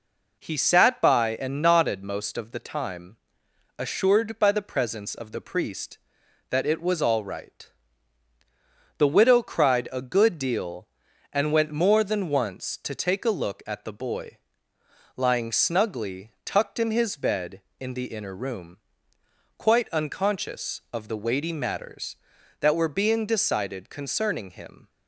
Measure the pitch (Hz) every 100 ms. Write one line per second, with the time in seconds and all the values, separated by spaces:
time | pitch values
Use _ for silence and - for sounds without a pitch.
0 | _ _ _ _ - 147 - 175 226 240
1 | 160 127 113 113 131 139 165 170 139 98
2 | 98 101 - - 110 117 - 151 120 90
3 | 90 110 _ _ _ _ _ - 123 -
4 | 190 202 220 220 202 202 - 143 120 110
5 | 101 - 110 110 - 185 135 95 - -
6 | _ _ _ _ _ 131 139 156 170 170
7 | 135 113 98 80 - _ - _ _ _
8 | _ _ _ _ _ _ _ _ _ _
9 | 143 160 240 240 - - 143 123 123 131
10 | 127 190 220 165 135 110 90 90 - _
11 | _ _ _ 143 151 156 156 151 185 214
12 | 196 214 180 143 107 90 - - - -
13 | - 190 233 180 107 98 - 107 - 104
14 | 127 101 82 _ _ _ _ _ _ _
15 | _ - 127 123 113 - - 170 214 139
16 | 104 92 107 _ - 196 226 - 226 220
17 | 233 - 131 101 90 95 _ _ 127 127
18 | 127 107 101 95 131 110 85 85 _ _
19 | _ _ _ _ _ _ - 240 - 160
20 | 151 - 202 202 - - - - _ 113
21 | 107 110 113 135 165 160 120 90 - -
22 | - - _ _ _ _ 147 165 160 147
23 | 208 226 220 220 - 110 101 95 - -
24 | 143 - 220 151 95 - 87 - - _